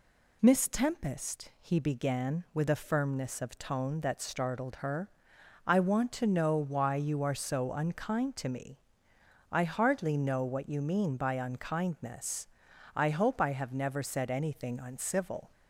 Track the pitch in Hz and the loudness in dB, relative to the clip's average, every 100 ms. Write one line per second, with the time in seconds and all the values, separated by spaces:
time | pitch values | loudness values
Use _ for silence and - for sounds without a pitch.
0 | _ _ _ _ 226 262 - - 285 339 | _ _ _ _ 6 6 2 0 0 0
1 | 160 131 - - - _ - 170 143 123 | -6 -6 -8 -10 -16 _ 0 0 0 0
2 | 135 127 131 160 - 156 147 147 - 151 | 0 0 0 -2 -4 -2 2 0 0 0
3 | 143 135 131 - 131 - - 131 131 156 | 2 -2 -4 -6 -8 -8 -6 -2 -2 -2
4 | 143 123 - - 127 123 127 - 139 147 | -2 -4 -8 -4 -4 -2 -8 -6 -4 -4
5 | 196 _ _ - - - - 185 185 208 | -6 _ _ -20 -20 -8 4 4 6 2
6 | 247 - 220 180 156 156 143 139 139 143 | 0 0 2 4 4 2 0 2 2 2
7 | 147 147 143 135 - 139 127 - 160 - | 0 0 0 -2 -2 -2 0 0 -2 -4
8 | - 220 269 - 135 127 - 135 _ _ | -2 0 0 -2 -4 -4 -8 -18 _ _
9 | _ _ - - _ 165 170 185 233 277 | _ _ -20 -20 _ 0 0 2 2 2
10 | 160 147 139 131 131 131 - 147 143 196 | 0 2 2 0 0 -4 -4 -2 0 0
11 | 190 131 131 131 127 127 - 165 180 156 | 0 0 0 0 -4 -6 -4 -2 -2 -2
12 | 117 - - - - _ - - - - | -8 -8 -8 -8 -10 _ -20 -20 -10 0
13 | 151 156 226 - 147 135 131 131 139 139 | 0 4 2 2 0 0 -4 -2 -2 -2
14 | 135 139 123 131 156 143 123 123 127 131 | -4 -2 -2 -2 -2 -4 -6 -6 -8 -8
15 | - 185 180 - - _ | -2 -2 -2 -10 -10 _